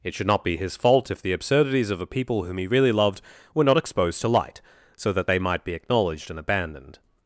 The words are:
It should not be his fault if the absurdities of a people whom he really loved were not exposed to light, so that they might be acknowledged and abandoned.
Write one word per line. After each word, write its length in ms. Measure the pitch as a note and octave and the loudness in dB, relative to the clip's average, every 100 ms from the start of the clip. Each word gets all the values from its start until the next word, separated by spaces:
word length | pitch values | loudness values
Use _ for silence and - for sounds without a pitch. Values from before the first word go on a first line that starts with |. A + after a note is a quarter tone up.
It 100 | F2+ | -10
should 140 | - G2+ | -4 2
not 160 | G#2 | 2
be 140 | F#2 E2 | 0 -4
his 200 | F#2 - | -6 0
fault 340 | B2 C3 - | 4 4 2
if 100 | F#2+ | -6
the 120 | F#2 | -4
absurdities 580 | F2+ - C#3 C#3+ C3+ G#2 | -4 0 2 2 0 0
of 100 | F#2+ | -4
a 60 | - | -4
people 380 | C3 B2+ A2+ | -6 -4 -4
whom 120 | F2 F2+ | -4 -6
he 100 | F#2 | 0
really 240 | B2+ C3+ | 2 4
loved 300 | G#2+ G#2 G2 - - _ | 4 2 0 -18 -20 _
were 120 | D#3 | 0
not 120 | C#3+ C3+ | 4 2
exposed 440 | - - F2 - | 0 -2 -2 -2
to 80 | A2+ | 0
light, 320 | A#2 - - _ - _ | 0 0 -14 _ -20 _
so 160 | - G#2+ | -4 -2
that 160 | F#2 | 0
they 140 | F2+ F#2 | 0 0
might 260 | F#2 F2 | 0 -2
be 80 | - | -4
acknowledged 560 | E2 _ A#2+ F#2 D#2 - | -10 _ 0 2 -4 -10
and 100 | D#2+ | -10
abandoned. 600 | D2+ G2+ E2 C#2+ C2+ - _ _ | -4 -4 -4 -10 -18 -20 _ _